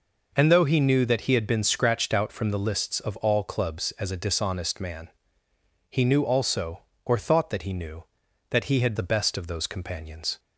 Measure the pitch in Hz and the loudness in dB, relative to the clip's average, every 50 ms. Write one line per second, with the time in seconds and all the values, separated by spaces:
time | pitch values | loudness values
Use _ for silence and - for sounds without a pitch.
0 | _ _ _ _ _ _ _ - 143 156 170 180 170 135 160 156 139 135 131 131 | _ _ _ _ _ _ _ 4 6 8 8 6 6 4 4 4 4 4 4 4
1 | 127 117 120 107 - - 127 120 107 104 120 110 104 - - - - 117 117 - | 4 4 2 0 2 2 2 2 2 2 0 0 2 0 0 2 2 2 2 0
2 | - - - 101 107 - - - 110 107 101 101 101 107 98 - - - - - | -2 0 0 0 0 -2 -4 -2 -2 0 0 0 -2 -2 -2 -4 -4 -6 -6 -6
3 | - 110 95 - - 107 104 104 98 - - - 95 85 78 80 - - - - | -6 -6 -6 -2 0 2 2 2 0 -2 -4 -2 -2 -2 -4 -6 -8 -8 -6 -6
4 | 107 90 95 87 - 101 - - 110 95 92 90 85 - - - 92 90 82 80 | -6 -6 -6 -4 -2 -2 -2 0 -2 -2 -2 -2 -4 -6 -6 -6 -6 -8 -6 -10
5 | 82 - _ _ _ _ _ _ _ _ _ _ _ _ _ _ _ _ - 135 | -14 -16 _ _ _ _ _ _ _ _ _ _ _ _ _ _ _ _ 0 0
6 | 123 123 135 147 147 - 127 135 127 - - 110 87 82 85 - _ _ _ _ | 2 4 4 2 2 2 0 0 0 -2 -2 -4 -4 -6 -8 -12 _ _ _ _
7 | _ - 120 107 - - 156 165 156 - - 95 - 98 92 90 85 78 78 85 | _ -2 -2 -2 2 2 2 2 2 0 -6 -6 -4 -6 -6 -6 -6 -8 -10 -14
8 | - _ _ _ _ _ _ _ _ _ - 120 - - 135 131 120 123 107 107 | -16 _ _ _ _ _ _ _ _ _ -2 -2 0 2 0 2 2 0 0 -2
9 | 95 - 110 107 - - - - 87 85 85 82 - - - 92 87 - 90 80 | -2 -2 -2 -2 0 -2 -4 -4 -8 -6 -6 -6 -6 -6 -8 -10 -8 -8 -8 -10
10 | 82 78 80 80 80 - - _ _ _ _ | -10 -12 -14 -8 -8 -8 -8 _ _ _ _